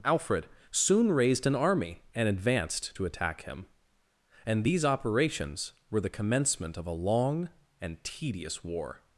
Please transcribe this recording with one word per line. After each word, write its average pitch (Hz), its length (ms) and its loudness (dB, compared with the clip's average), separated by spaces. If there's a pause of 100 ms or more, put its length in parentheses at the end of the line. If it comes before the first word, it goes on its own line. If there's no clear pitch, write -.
Alfred 123 440 2 (240)
soon 214 400 4
raised 127 340 4
an 139 100 4
army 131 480 0 (100)
and 117 140 2
advanced 101 680 0
to 95 100 -2
attack 82 380 -4
him; 80 240 -10 (760)
and 110 180 0
these 165 220 2
operations 123 880 0 (180)
were 107 100 2
the 92 80 -4
commencement 107 680 -2
of 85 100 -8
a 87 40 -4
long 120 580 0 (320)
and 85 220 -8
tedious 92 600 -8
war. 85 400 -8 (160)